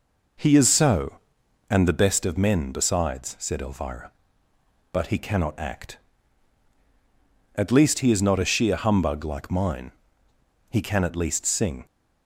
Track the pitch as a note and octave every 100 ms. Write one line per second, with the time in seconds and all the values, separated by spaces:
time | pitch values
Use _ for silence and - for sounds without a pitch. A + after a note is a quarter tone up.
0 | _ _ _ - D3+ C#3+ B2+ - D3+ F2+
1 | C#2 - _ _ _ _ _ G2 F2+ D#2+
2 | G2 - G2 E2 G2+ F#2+ C#2 - - F2+
3 | D#2+ C2 - - - D2+ C#2 C#2 C2+ A#1+
4 | - _ _ _ _ _ _ _ _ F2+
5 | E2 G#2 - G2+ D#2 - D2 - - -
6 | _ _ _ _ _ _ _ _ _ _
7 | _ _ _ _ _ - G#2 B2+ D3+ -
8 | B2 G2+ G2+ F#2+ F2+ - A2 F2+ A2 G2+
9 | D#2 D2+ D#2 C#2 - F2+ F#2+ C2 B1+ _
10 | _ _ _ _ _ _ _ A2+ - G2+
11 | F2 E2 E2 - - - G#2 B1+ - _
12 | _ _